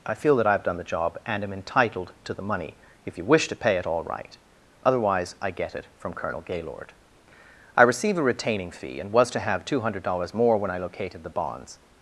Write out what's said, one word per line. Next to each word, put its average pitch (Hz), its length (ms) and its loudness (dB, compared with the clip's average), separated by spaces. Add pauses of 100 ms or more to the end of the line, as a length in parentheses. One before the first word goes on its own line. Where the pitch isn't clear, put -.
I 110 100 -4
feel 147 220 4
that 110 100 4
I've 101 160 4
done 90 140 -2
the 87 60 -8
job 85 420 -2
and 104 180 -2
am 101 100 -6
entitled 95 600 0 (100)
to - 100 -8
the 92 80 -8
money. 95 340 -4 (300)
If - 140 -10
you 87 60 -8
wish 151 240 4
to 104 80 -6
pay 107 200 2
it, 90 100 -2
all 82 160 -2
right; - 360 -10 (460)
otherwise 104 580 2
I 101 80 -2
get 85 260 -6
it - 120 -10 (100)
from 87 160 -8
Colonel 80 280 -8
Gaylord. 80 500 -10 (840)
I - 60 8
receive 175 360 4
a 165 40 0
retaining 113 500 -2
fee 67 280 -12
and 101 120 -8
was 123 200 6
to - 80 -2
have 98 240 -2
two 135 180 -2
hundred 104 200 -4
dollars 90 320 -4
more 113 240 4
when 101 120 -2
I 90 80 -4
located 90 460 -8
the 85 60 -10
bonds. 69 500 -6 (240)